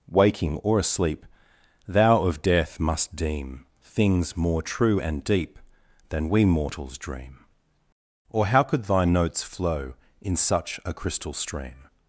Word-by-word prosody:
Waking 95 -4 +3
or 105 +4 +2
asleep, 80 -3 -1 0.6
Thou 110 +1 +5
of 85 -5 -1
death 85 -3 +1
must 80 0 -1
deem 70 -5 -6 0.2
Things 95 -7 0
more 85 -1 0
true 105 +5 +1
and 80 -5 -5
deep 95 -7 -1 0.5
Than 80 0 -3
we 105 +3 +4
mortals 75 -6 -1
dream, 65 -2 -12 0.8
Or 110 -1 +1
how 130 +6 +6
could 135 -3 -2
thy 95 -2 +2
notes 85 -1 +2
flow 75 -7 -5 0.3
in 95 -4 -3
such - - 0
a - - -6
crystal - - -5
stream? 65 +2 -7
85 Hz, 140 wpm, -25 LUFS, 75-100 Hz, 0.8 s, how